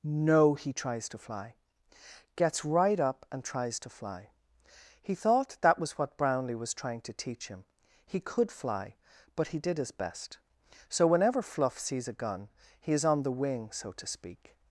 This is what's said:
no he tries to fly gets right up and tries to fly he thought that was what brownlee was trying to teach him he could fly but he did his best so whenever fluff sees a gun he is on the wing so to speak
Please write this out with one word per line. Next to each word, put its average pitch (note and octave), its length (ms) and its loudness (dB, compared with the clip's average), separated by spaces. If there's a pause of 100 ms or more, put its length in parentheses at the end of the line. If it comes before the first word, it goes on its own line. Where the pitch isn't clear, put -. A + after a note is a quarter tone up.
no D3+ 520 6
he C#3 180 -6
tries A#2+ 360 -6
to - 80 -12
fly G#2+ 380 -10 (800)
gets E3 300 2
right F3+ 340 4
up C3 320 0
and C3 120 -8
tries B2 380 -4
to - 80 -14
fly G2+ 400 -12 (720)
he G3 140 -4
thought B3 460 2
that E3 180 6
was D#3+ 180 -6
what - 200 -4
brownlee C3 380 0
was A#2 180 -6
trying A#2 280 -6
to A2+ 120 -10
teach - 340 -10
him F#2+ 180 -16 (400)
he F#3+ 140 -4
could - 320 0
fly G2+ 440 -4 (400)
but D#3+ 140 0
he D#3+ 100 -4
did F3 180 -2
his C3 140 -4
best - 460 -8 (520)
so - 180 4
whenever G3 340 4
fluff - 360 0
sees B2+ 300 -6
a B2 60 -8
gun G2+ 360 -6 (300)
he - 120 -4
is D3+ 140 2
on D3+ 180 4
the C3+ 80 0
wing B2+ 400 -4
so - 220 -8
to - 140 -12
speak - 480 -14 (140)